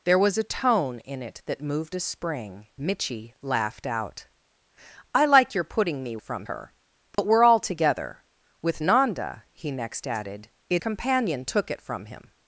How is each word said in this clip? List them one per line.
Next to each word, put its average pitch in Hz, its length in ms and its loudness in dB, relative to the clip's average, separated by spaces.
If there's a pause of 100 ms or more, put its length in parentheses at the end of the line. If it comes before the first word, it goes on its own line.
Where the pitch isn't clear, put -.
There 180 160 4
was 196 200 4
a 220 40 -2
tone 175 560 0
in 131 220 -8
it 117 240 -10
that - 160 -4
moved 147 320 -4
a 185 60 -4
spring, 110 760 -8
Mitchy 131 640 -6
laughed 120 460 -2
out. 113 400 -6 (880)
"I 277 100 6
like 277 300 6
your 180 80 2
putting 160 400 -2
me 117 180 -6
from 104 260 -8
her! - 280 -10 (400)
But - 140 -2
we're 220 180 6
all 233 160 8
together. 143 640 -2 (380)
With 165 180 -2
Nanda," 160 720 0
he - 220 -8
next 123 340 -6
added, 107 440 -6 (200)
"it 175 100 2
Companion 214 680 -2
took - 260 -2
it - 100 -6
from 107 260 -8
him. - 260 -18 (160)